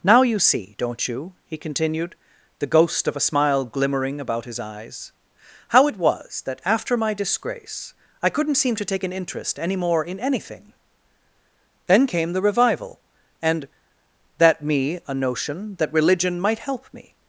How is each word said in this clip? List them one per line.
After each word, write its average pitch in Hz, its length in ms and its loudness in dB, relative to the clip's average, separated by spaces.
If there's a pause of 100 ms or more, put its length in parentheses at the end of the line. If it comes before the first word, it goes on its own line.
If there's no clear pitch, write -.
"Now 220 200 8
you 226 160 2
see, - 400 0
don't 120 280 -4
you," 143 280 -6 (100)
he 160 120 -8
continued, 160 580 -2 (420)
the 139 100 -2
ghost 160 400 4
of 147 80 -2
a 135 100 -2
smile 143 400 2
glimmering 135 540 -2
about 117 260 -4
his 120 140 -10
eyes, 110 520 -12 (580)
"how 269 180 6
it 262 120 -2
was 156 480 0
that 131 180 -8
after 220 320 0
my 220 180 -2
disgrace - 800 -6 (300)
I 180 60 2
couldn't 294 260 -2
seem 247 220 0
to 202 80 -6
take 190 180 -4
an 180 100 -4
interest 180 460 -8
any 180 160 -2
more 175 300 0
in 180 140 -8
anything? 208 540 -6 (1120)
Then 233 200 6
came 170 260 -2
the 185 80 0
revival, 190 600 0 (400)
and 165 260 0 (680)
that 165 260 6
me 147 420 0
a 139 80 -6
notion 143 600 -4
that 151 160 -2
religion 175 480 2
might 214 200 0
help - 340 -8
me. - 240 -18 (100)